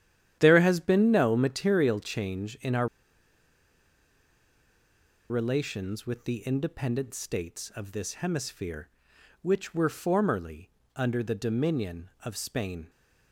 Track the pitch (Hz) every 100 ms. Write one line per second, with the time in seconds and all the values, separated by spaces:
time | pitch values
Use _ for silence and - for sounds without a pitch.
0 | _ _ _ _ 156 170 180 175 - 190
1 | 220 214 120 117 131 127 196 190 135 104
2 | - - 95 92 104 113 131 123 120 _
3 | _ _ _ _ _ _ _ _ _ _
4 | _ _ _ _ _ _ _ _ _ _
5 | _ _ _ 117 117 139 143 101 95 107
6 | - 120 - 120 127 135 160 - 131 120
7 | 135 - - 101 85 - - - 101 104
8 | 95 - 180 160 - - 90 78 - _
9 | _ _ - _ 170 196 - 165 156 -
10 | 180 190 208 104 82 78 92 _ _ -
11 | 123 120 113 104 120 113 160 151 95 85
12 | 87 _ 123 101 - 135 98 87 80 _
13 | _ _ _